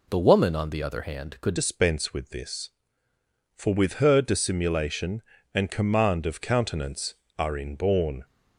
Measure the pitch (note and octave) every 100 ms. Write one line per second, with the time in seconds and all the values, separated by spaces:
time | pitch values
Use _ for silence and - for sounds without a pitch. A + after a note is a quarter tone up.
0 | _ F#2 F#2+ G3+ G2 D#2 D#2 D#2 D2 -
1 | - C#2 D2+ - G#2 F2+ - - F2+ D#2
2 | - C#2 C2 B1+ B1 - - _ _ _
3 | _ _ _ _ _ - - G2 F#2+ -
4 | D3 C#3 C3 G2+ - F2+ F2 E2 D2+ -
5 | F2 A2 _ _ _ G2 G2 - G#2 G#2+
6 | A2 E2+ D#2+ - - B2 A2+ D#2+ C#2 C#2
7 | - - _ - D2+ D2 C#2+ C#2+ F#2+ G2
8 | D#2+ C2 - _ _